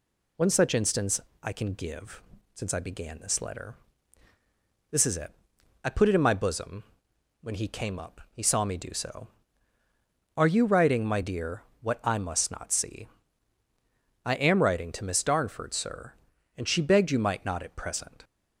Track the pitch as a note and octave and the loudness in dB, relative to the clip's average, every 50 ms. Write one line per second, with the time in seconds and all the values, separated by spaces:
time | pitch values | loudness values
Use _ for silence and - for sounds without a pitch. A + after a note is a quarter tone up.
0 | _ _ _ _ _ _ _ - E3 G3 - - F3+ - - A#2 G#2+ - - A#2+ | _ _ _ _ _ _ _ 2 2 4 6 4 4 4 4 0 0 0 0 0
1 | G2+ G2 - - - _ _ _ - G#2+ G2 - A#2 G2+ F#2+ - - D#2+ D2+ D#2 | 0 -2 -2 -4 -6 _ _ _ -8 -8 -4 -4 -4 -4 -4 -4 -6 -8 -8 -10
2 | F#2+ A2 - - - _ - - _ _ _ - - G2 - F2+ E2+ F#2+ F2 - | -12 -14 -18 -20 -20 _ -20 -20 _ _ _ -8 -6 -4 -4 -4 -4 -6 -8 -8
3 | E2+ D#2 D#2 E2+ G2 - - - - - - - G1+ - - _ _ _ _ _ | -10 -10 -10 -12 -6 -4 -4 -4 -4 -6 -8 -10 -12 -14 -16 _ _ _ _ _
4 | _ _ _ _ - _ _ _ _ _ _ _ _ _ _ _ _ _ - D3 | _ _ _ _ -20 _ _ _ _ _ _ _ _ _ _ _ _ _ 0 2
5 | - B2+ F#2 E2 D2 - _ _ _ _ _ _ _ _ _ _ - C3 - - | 2 2 0 -4 -8 -12 _ _ _ _ _ _ _ _ _ _ -8 -6 2 4
6 | G#3 G#3 G3 F3+ D3 B2 G#2+ F#2+ G#2 F#2+ E2+ - F2 E2+ F2+ G#2 - _ _ _ | 4 6 6 6 6 4 4 4 2 0 0 -2 -6 -8 -12 -14 -14 _ _ _
7 | _ _ _ _ _ _ _ _ - A2+ G#2+ F#2+ G#2+ G2+ - - A#2 G#2+ F#2+ E2+ | _ _ _ _ _ _ _ _ -8 -8 -4 -4 -4 -6 -4 -6 -6 -4 -6 -8
8 | E2 D#2+ _ - - _ _ - G#2+ - - A2 G#2 G2+ F#2 F2 - - - - | -10 -14 _ -20 -20 _ _ -2 0 2 2 2 0 0 -2 -6 -8 -8 -8 -8
9 | - - - - A2+ - _ _ _ _ _ _ _ _ _ _ _ _ _ _ | -8 -8 -10 -14 -16 -16 _ _ _ _ _ _ _ _ _ _ _ _ _ _
10 | _ _ _ _ _ _ _ D3 D#3+ E3 E3+ A3+ A#3+ G#3 G3+ F3+ E3+ D3 B2+ A#2 | _ _ _ _ _ _ _ 2 2 4 6 4 4 6 6 6 6 6 4 2
11 | A2 G#2+ G#2+ G#2 F#2 G2+ F#2 E2+ E2 E2 F2 - - _ _ _ - A2 A#2+ - | 2 0 0 0 0 -2 -4 -4 -4 -6 -6 -8 -12 _ _ _ -4 -4 -4 0
12 | - A#2+ A2+ G#2+ F#2+ E2+ E2 - - - - - - - - - - - - - | 0 0 0 0 -2 -2 -2 -2 -2 -2 -4 -10 -4 -2 -2 -2 -2 -4 -8 -16
13 | - - _ _ _ _ _ _ _ _ _ _ _ _ _ _ _ _ _ _ | -18 -20 _ _ _ _ _ _ _ _ _ _ _ _ _ _ _ _ _ _
14 | _ _ _ _ _ A#2+ C3+ - C#3 D#3 F#3+ G3 D3 G2+ F2+ E2 E2+ E2+ - - | _ _ _ _ _ -4 -2 2 4 4 6 6 4 4 2 0 -4 -8 -8 -8
15 | A2 F#2 F2+ - - D3 C#3+ D#3+ C#3 G2 - - E2+ - - - - - - - | -6 -2 -2 0 0 2 0 0 0 -4 -6 -10 -12 -8 -6 -6 -6 -6 -10 -10
16 | - - _ _ _ _ _ _ _ _ _ - A#2+ - - F3 D3+ C#3+ F#3+ G3+ | -14 -18 _ _ _ _ _ _ _ _ _ -8 -2 0 0 0 4 6 6 6
17 | G3 D3+ C#3 A#2+ G#2+ G2+ F#2 - - G2 F2+ F2 E2+ E2 _ - - F2 - - | 6 4 2 2 2 2 0 -2 -4 -4 -4 -4 -6 -10 _ -8 -8 -6 -6 -6
18 | - - - _ - _ _ _ _ _ _ _ | -8 -10 -20 _ -20 _ _ _ _ _ _ _